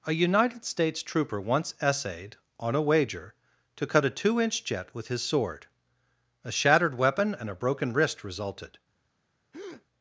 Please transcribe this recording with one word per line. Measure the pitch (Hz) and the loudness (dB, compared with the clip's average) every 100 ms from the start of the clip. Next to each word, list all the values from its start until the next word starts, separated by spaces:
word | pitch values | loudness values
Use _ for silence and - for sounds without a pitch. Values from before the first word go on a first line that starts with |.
| - | -2
A | |
United | 160 175 202 240 233 | 2 4 4 2 -2
States | - - 160 156 | -6 0 0 -2
trooper | - 160 151 104 | -2 -2 0 -2
once | 98 135 - - | 0 0 0 -2
essayed, | 143 135 101 85 101 - _ - | 0 0 -4 -8 -12 -18 _ -6
on | 117 | -2
a | 139 | 0
wager, | 147 156 123 90 87 _ _ _ _ | 4 2 2 -4 -14 _ _ _ _
to | - | -8
cut | 143 156 | 2 2
a | 139 | 2
two | - 202 233 | 0 0 2
inch | 226 - | 0 -2
jet | - 98 - | -4 -6 -6
with | 117 - | -12 -6
his | 123 | -6
sword; | - 147 101 76 - _ _ _ _ _ _ _ | 0 0 -2 -6 -18 _ _ _ _ _ _ _
a | 123 | -8
shattered | - 143 160 170 | 0 6 6 4
weapon | 123 131 139 208 | 2 2 4 -2
and | 202 110 | -2 -6
a | |
broken | 90 123 143 131 | -2 -2 0 0
wrist | 120 156 - | 2 0 0
resulted. | 101 90 101 95 - - _ _ _ _ _ _ _ 311 392 247 _ _ | -10 -6 -6 -6 -16 -18 _ _ _ _ _ _ _ -16 -14 -16 _ _